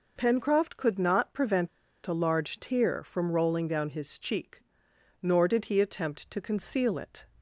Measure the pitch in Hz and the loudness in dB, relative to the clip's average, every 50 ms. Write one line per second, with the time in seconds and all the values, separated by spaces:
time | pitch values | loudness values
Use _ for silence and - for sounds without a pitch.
0 | _ _ _ - 247 240 240 254 - 294 302 302 330 - - - - 233 190 196 | _ _ _ 0 2 2 2 2 2 2 2 2 2 0 -6 -2 0 0 0 2
1 | 180 175 180 208 254 _ _ - 285 214 202 180 175 - _ _ _ _ _ _ | 2 2 2 2 0 _ _ -2 0 2 2 0 0 -2 _ _ _ _ _ _
2 | - - 170 165 170 165 160 160 156 - - _ - - 254 247 240 180 - - | -6 -6 -2 0 0 2 0 0 -2 -4 -10 _ -6 -4 0 2 2 2 0 -2
3 | - - - 180 175 175 170 165 165 165 165 165 165 156 160 151 151 151 131 156 | -8 -6 -4 -2 -2 0 0 2 2 2 0 0 -2 -2 -2 -2 -2 -4 -6 -8
4 | 143 - - - - - 226 175 - _ - - _ _ _ _ _ _ _ _ | -8 -8 -10 -10 -6 -4 -4 -4 -4 _ -20 -20 _ _ _ _ _ _ _ _
5 | _ _ _ _ - 180 180 175 170 175 233 226 - - 208 196 202 196 - - | _ _ _ _ 0 2 4 4 4 4 2 0 0 2 2 2 2 2 -2 -4
6 | 175 151 147 - - _ - 208 - - 214 202 - - - 262 254 233 185 143 | -4 -4 -4 -6 -12 _ -8 -8 -4 -4 -4 -4 -4 -4 -2 0 0 0 0 -2
7 | - _ - - - _ _ - | -6 _ -14 -20 -20 _ _ -20